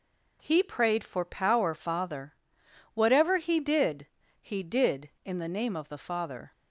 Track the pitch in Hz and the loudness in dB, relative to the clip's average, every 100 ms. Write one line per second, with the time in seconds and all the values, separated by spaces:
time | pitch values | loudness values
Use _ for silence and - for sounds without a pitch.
0 | _ _ _ _ - 330 381 - 226 220 | _ _ _ _ 0 2 2 0 2 0
1 | - 185 175 - 190 240 180 156 - 170 | -2 -6 -6 -4 0 2 0 -2 -4 -4
2 | 180 143 143 _ _ _ _ - _ - | -4 -6 -10 _ _ _ _ -20 _ 2
3 | 220 269 320 370 330 330 285 311 202 143 | 4 6 4 2 2 0 2 2 2 -2
4 | 143 _ _ _ - 196 170 233 240 139 | -16 _ _ _ -6 -6 -2 2 2 0
5 | 143 _ - 180 165 190 240 175 143 143 | -10 _ -8 -4 -4 -4 -4 -4 -8 -12
6 | - 175 165 123 135 _ _ | -6 -6 -4 -8 -14 _ _